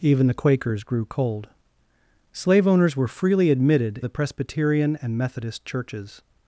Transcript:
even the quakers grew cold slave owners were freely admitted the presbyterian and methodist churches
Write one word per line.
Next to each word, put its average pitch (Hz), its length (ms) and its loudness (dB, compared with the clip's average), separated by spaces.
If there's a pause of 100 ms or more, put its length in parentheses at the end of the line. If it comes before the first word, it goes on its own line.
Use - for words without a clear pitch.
even 139 220 4
the 123 80 2
quakers 123 500 0
grew 117 220 -4
cold 110 420 -6 (840)
slave 190 340 2
owners 175 300 4
were 131 100 0
freely 185 440 2
admitted 127 500 2
the 123 80 -6
presbyterian 151 920 -2
and 113 160 -4
methodist 117 480 -6
churches 110 560 -10 (260)